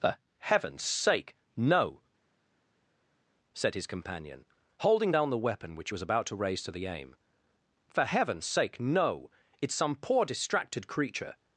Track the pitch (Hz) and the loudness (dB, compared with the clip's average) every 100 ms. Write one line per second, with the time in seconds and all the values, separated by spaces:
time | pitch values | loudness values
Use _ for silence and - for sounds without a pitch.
0 | - - _ _ - 208 - 139 - - | 0 -2 _ _ 2 2 2 -6 -4 2
1 | - 156 - _ _ - 123 175 95 67 | 2 2 -2 _ _ 0 4 4 2 -4
2 | _ _ _ _ _ _ _ _ _ _ | _ _ _ _ _ _ _ _ _ _
3 | _ _ _ _ _ - 113 95 - 92 | _ _ _ _ _ -2 -2 -2 -6 -8
4 | 87 85 76 67 _ _ _ _ 196 220 | -8 -10 -10 -16 _ _ _ _ 4 4
5 | 208 160 147 120 117 104 82 80 - 98 | 4 2 2 0 0 -2 -8 -10 -8 -8
6 | 92 113 - 101 98 92 - 90 92 82 | 0 0 0 -2 -2 -2 -4 -6 -6 -6
7 | 65 64 _ _ _ _ _ _ _ - | -10 -20 _ _ _ _ _ _ _ 0
8 | 123 220 202 82 - - 131 - 123 180 | 2 2 2 -2 -2 0 0 -2 0 2
9 | 156 78 64 _ _ _ 139 - 151 139 | 2 0 -10 _ _ _ -4 0 0 -2
10 | - 262 185 - - 196 - 123 - - | 2 2 2 -2 0 0 0 -8 -4 -2
11 | 139 - - - _ | -2 -2 -8 -12 _